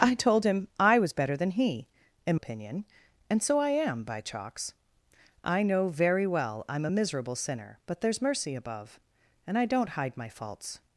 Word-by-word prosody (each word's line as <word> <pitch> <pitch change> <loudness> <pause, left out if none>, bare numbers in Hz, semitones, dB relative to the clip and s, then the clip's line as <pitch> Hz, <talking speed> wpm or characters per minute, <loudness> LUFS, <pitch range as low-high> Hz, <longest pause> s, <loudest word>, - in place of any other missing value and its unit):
I 250 +1 +6
told 220 -3 +4
him 195 -1 +2
I 210 +4 +9
was 185 - +3
better 140 0 0
than 180 +4 0
he, 250 +3 0 0.4
in 170 0 +3
opinion, 120 - -6 0.4
and 215 +1 +2
so 290 +4 +4
I 290 0 +2
am, 285 - 0
by 110 0 -7
chalks. - - -7 0.7
I 180 +4 +2
know 190 -2 +3
very 175 +3 +3
well 135 - -2
I'm 145 +3 -3
a - - -1
miserable 150 - -1
sinner, 115 -7 -6
but 175 -1 -7
there's 225 +1 +1
mercy 260 - 0
above, 115 -2 -10 0.5
and 210 +6 -1
I 245 - +4
don't 250 -1 +1
hide 130 -4 -4
my 115 -2 -8
faults. 110 -2 -10
175 Hz, 185 wpm, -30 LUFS, -, 0.7 s, I